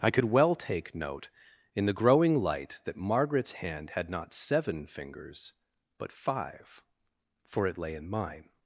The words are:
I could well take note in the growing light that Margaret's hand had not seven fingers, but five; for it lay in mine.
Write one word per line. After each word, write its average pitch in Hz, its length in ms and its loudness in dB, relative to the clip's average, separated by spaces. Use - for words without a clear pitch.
I 110 60 6
could 123 160 4
well 139 300 6
take - 400 -6
note 71 340 -6
in 101 100 2
the 101 80 2
growing 143 460 6
light 76 460 -2
that - 100 -6
Margaret's 123 680 0
hand 78 280 -8
had 85 180 -4
not 87 240 -6
seven 101 540 -2
fingers, - 680 -12
but - 120 -6
five; - 680 -6
for 101 220 0
it 87 100 -2
lay 80 160 -4
in 78 160 -10
mine. 82 400 -4